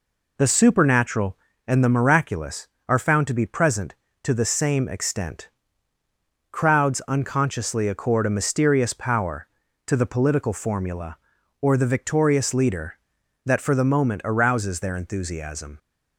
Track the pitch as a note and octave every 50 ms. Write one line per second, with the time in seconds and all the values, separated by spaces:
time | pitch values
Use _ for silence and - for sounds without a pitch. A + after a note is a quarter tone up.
0 | _ _ _ _ _ _ _ - C#3+ B2+ - - A3+ A#3+ - G3 D#3 C#3 B2+ A#2+
1 | A#2+ - - A2+ G2+ F#2+ - _ _ _ _ _ _ - B2+ C3 B2+ A#2+ B2 A#2+
2 | A#2+ C3 D3+ E3 - - G2+ E2 D2+ C#2+ - - - _ _ _ _ - B2 B2
3 | - - D#3 D3+ C#3+ B2+ A#2+ A#2+ A2+ - - - E3+ D#3 A2+ G#2 F#2 C2+ - _
4 | _ _ _ _ - - B2+ A2 A#2 - - - D#3 D3 C#3+ C#3 C3 D#2+ D2+ -
5 | - - - A2 F2+ D#2 B1 - - _ _ _ _ _ _ _ _ _ _ _
6 | _ _ _ _ _ _ _ _ _ _ - - - D#3 D#3 D3 C#3+ C#3 B2+ -
7 | - - C3+ C#3 C3 - - C#3 C#3 C3 - B2 A2 - - A2+ G#2+ G#2 G2 -
8 | - B2 A#2 A2+ G#2+ G#2+ G#2 G2+ F#2+ - - - D3+ D3 C#3+ C3+ B2 A#2 - -
9 | - B2+ A#2+ A2+ G2 E2+ D2 D2 - _ _ _ _ _ _ _ _ - D3 B2
10 | A#2+ - - B2 B2+ C#3+ D3 C#3+ - A#2 G2+ - - A2+ G#2 G2 F#2 F2+ F2 F2
11 | E2+ D#2+ E2+ _ _ _ _ _ _ _ _ _ - C#3 C3+ B2+ C3+ A#2+ C3 B2+
12 | _ - D#3 D#3 D#3 D3+ C#3+ C#3 B2+ - - B2+ C3 B2 G2+ E2 D#2 E2 - _
13 | _ _ _ _ _ _ _ _ _ C3 C3 - - - C#3+ C3 B2+ C3+ C#3+ D3
14 | C#3+ B2 G#2 F#2 - G#2+ A2 A2+ A#2 B2 B2+ A#2 G2+ G2 F2+ E2 - F#2+ F#2 F2+
15 | F2 - G#2 G2 F2+ E2 F2 D#2+ D2+ D2+ D2+ D2 D#2 D2 D2 D2 _ _ _ _
16 | _ _ _